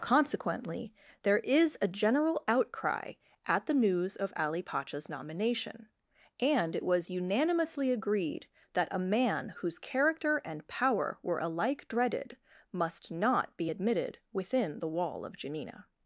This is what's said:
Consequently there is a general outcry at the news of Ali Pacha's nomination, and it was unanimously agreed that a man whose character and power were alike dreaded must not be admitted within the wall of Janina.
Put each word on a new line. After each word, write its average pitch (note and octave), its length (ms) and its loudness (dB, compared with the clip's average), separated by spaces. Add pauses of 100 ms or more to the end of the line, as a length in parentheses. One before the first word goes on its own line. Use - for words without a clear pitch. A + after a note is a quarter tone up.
Consequently - 920 0 (280)
there G3+ 180 4
is D#4 420 4
a G#3 60 2
general B3 600 2
outcry - 640 0 (320)
at F3 220 2
the D#4 60 2
news F#3+ 420 4
of - 200 -4
Ali D#3+ 260 -2
Pacha's D3 460 -6
nomination, E3+ 800 -4 (500)
and A3 360 2
it - 80 -2
was F3+ 260 2
unanimously C4+ 840 0
agreed G3+ 560 -2 (260)
that F3 180 2
a F#3 80 -2
man F#3+ 580 2
whose E3+ 220 -4
character D4+ 640 0
and D#3 240 -8
power A#3+ 540 0
were F3 180 0
alike E3+ 500 -2
dreaded A#3 480 -2 (340)
must E3+ 400 -4
not F3+ 460 0
be E3 140 -2
admitted F#3 500 -2 (120)
within F#3+ 480 0
the E3 80 -4
wall D#3+ 380 -2
of F2 100 -10
Janina. C#3 520 -8 (180)